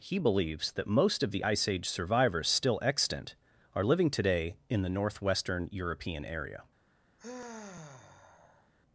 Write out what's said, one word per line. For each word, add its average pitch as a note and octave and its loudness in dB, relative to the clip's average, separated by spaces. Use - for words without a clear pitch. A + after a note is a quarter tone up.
He - -4
believes G2 2
that - -4
most D3+ 4
of A2+ 0
the G2 -2
Ice G#2 0
Age F#2 0
survivors F#2+ 2
still A#2+ 2
extant - -2
are F#2+ 0
living D#3 4
today F#2 2
in G#2 2
the F2+ 0
northwestern F#2+ 0
European E2+ -6
area. D2 -8